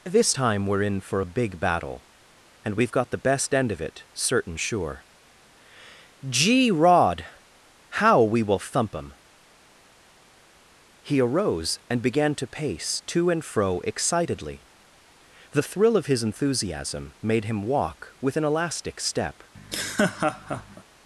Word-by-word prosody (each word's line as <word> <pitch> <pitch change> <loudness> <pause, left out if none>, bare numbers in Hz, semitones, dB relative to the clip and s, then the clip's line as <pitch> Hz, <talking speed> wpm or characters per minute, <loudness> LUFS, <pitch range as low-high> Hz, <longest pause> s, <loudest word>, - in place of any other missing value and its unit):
This 220 +4 +4
time 105 -7 +1
we're 100 0 +1
in 100 -2 -2
for 95 0 -3
a 90 -2 -4
big 105 -7 -3
battle, 85 -9 -3 0.6
and 105 - -4
we've 120 +3 +1
got 130 -2 0
the - - -7
best 135 +1 +2
end 130 -4 +2
of 90 -5 -6
it, - - -9
certain 85 - 0
sure. 80 - -4 1.2
Gee 220 - +5
rod! 160 - +5 0.8
how - - +8
we 115 +1 +3
will 100 -3 +1
thump - - -2
'em!" 70 0 -11 1.9
He 145 - -1
arose 120 - +1
and 120 -1 -1
began 150 +3 +2
to - - -6
pace 150 -2 -4
to 175 +1 +1
and 165 -2 -1
fro 95 -8 -1
excitedly. 75 - -2 0.9
The 145 - +2
thrill 215 +7 +3
of 170 - 0
his 135 -5 +1
enthusiasm 90 - -3
made 110 0 0
him 110 -3 -4
walk 140 +6 -3
with 135 +4 -2
an 155 - +1
elastic 155 +1 -2
step. - - -3
120 Hz, 135 wpm, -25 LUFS, 100-150 Hz, 1.9 s, how